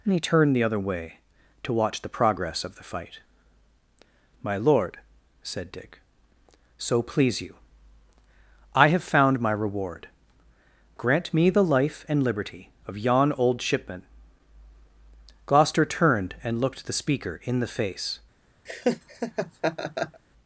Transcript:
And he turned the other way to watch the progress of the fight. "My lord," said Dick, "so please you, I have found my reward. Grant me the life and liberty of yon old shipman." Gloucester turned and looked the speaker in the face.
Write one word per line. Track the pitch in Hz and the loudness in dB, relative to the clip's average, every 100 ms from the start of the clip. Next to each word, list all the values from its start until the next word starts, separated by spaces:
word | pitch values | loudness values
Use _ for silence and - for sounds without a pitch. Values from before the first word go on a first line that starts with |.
And | 208 | 0
he | 185 | 0
turned | - 160 151 | 4 4 6
the | 127 | 4
other | 113 107 | 2 0
way | 98 90 82 - _ _ _ _ | -2 -4 -8 -16 _ _ _ _
to | - | -4
watch | 113 110 - | 0 -2 -4
the | - | -12
progress | - 113 95 85 78 | 0 2 2 -6 -8
of | 90 | -10
the | - | -14
fight. | - 90 85 - _ _ _ _ _ _ _ _ _ _ _ _ | -12 -12 -12 -20 _ _ _ _ _ _ _ _ _ _ _ _
"My | 107 101 | -6 0
lord," | 127 135 87 - _ _ _ _ | 4 4 2 -10 _ _ _ _
said | - 101 90 | -12 -10 -10
Dick, | 90 - - _ _ _ _ _ _ _ _ | -14 -18 -20 _ _ _ _ _ _ _ _
"so | - 120 | -2 -2
please | 120 - 131 104 | 0 0 2 0
you, | 90 - _ _ - - _ _ _ _ _ _ _ | -10 -16 _ _ -20 -20 _ _ _ _ _ _ _
I | 131 147 | 4 4
have | 170 | 4
found | - 151 135 131 | 2 2 4 2
my | 113 | -2
reward. | 104 107 98 92 82 - _ _ _ _ _ _ _ _ - | -2 -4 -4 -8 -10 -18 _ _ _ _ _ _ _ _ -4
Grant | 120 156 - | 0 0 0
me | 160 175 | 2 4
the | 202 | 4
life | 185 131 147 - - | 4 2 2 -4 -2
and | 147 | 0
liberty | 127 104 95 92 - _ - | 0 -2 -6 -12 -20 _ -14
of | 101 | -4
yon | 117 127 143 | 2 2 2
old | 139 123 123 | 2 0 0
shipman." | - 135 - 90 _ - - _ _ - - - _ _ - - - _ | -2 -2 -4 -14 _ -20 -20 _ _ -20 -20 -20 _ _ -20 -20 -20 _
Gloucester | - 143 151 - | 4 4 6 2
turned | 151 - 165 113 90 - | 0 2 2 2 -2 -8
and | 120 117 | -6 -2
looked | 131 - - | -2 -4 -8
the | |
speaker | - - 135 95 82 | -6 -2 -4 -4 -8
in | - 123 | -4 -2
the | 113 | -2
face. | - 104 - - - - _ _ _ - - 247 - _ - 233 - 175 _ 165 165 - - - - _ _ | -4 -4 -4 -10 -10 -16 _ _ _ -18 -4 -4 -4 _ -12 -10 -8 -10 _ -6 -6 -10 -8 -10 -12 _ _